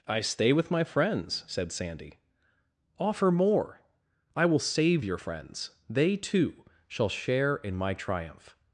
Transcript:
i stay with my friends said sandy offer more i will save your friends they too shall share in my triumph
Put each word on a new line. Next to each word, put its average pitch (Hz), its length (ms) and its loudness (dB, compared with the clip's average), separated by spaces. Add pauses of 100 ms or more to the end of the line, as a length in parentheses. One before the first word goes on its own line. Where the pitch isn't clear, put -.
i 110 140 0
stay 113 300 2
with 160 200 2
my 165 120 2
friends 143 600 -2
said 87 260 -6
sandy 80 440 -10 (840)
offer 196 320 2
more 180 520 2 (540)
i 165 120 2
will 156 260 2
save 160 320 2
your 95 140 -2
friends - 560 -10 (180)
they 156 280 2
too - 480 -2 (240)
shall 104 220 0
share 139 460 0
in 95 200 -6
my 95 180 -2
triumph 87 600 -8 (160)